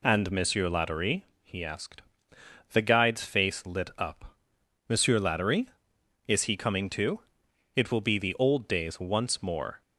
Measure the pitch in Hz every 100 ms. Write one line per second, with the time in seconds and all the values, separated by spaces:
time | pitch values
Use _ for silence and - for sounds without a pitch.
0 | 135 104 92 95 90 104 90 85 82 80
1 | 95 185 _ _ _ - 82 76 - -
2 | _ _ _ - - - _ 113 110 117
3 | 117 117 - 101 95 - 92 90 90 -
4 | 82 - - _ _ _ _ _ - 113
5 | - 113 95 80 92 175 254 _ _ _
6 | _ _ - 101 - 101 113 95 98 -
7 | 107 208 _ _ _ _ _ - 123 117
8 | 104 104 95 - 131 143 107 90 82 -
9 | 90 104 120 - 95 80 57 - _